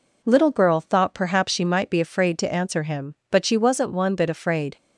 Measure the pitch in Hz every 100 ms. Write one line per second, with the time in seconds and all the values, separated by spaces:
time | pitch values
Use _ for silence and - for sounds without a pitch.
0 | _ _ - 262 311 254 185 160 - 190
1 | 185 - 175 190 185 - 175 180 - 170
2 | 165 - 180 170 190 175 180 170 151 143
3 | 139 - _ 196 - 220 233 262 262 180
4 | 190 190 165 156 - 165 143 - _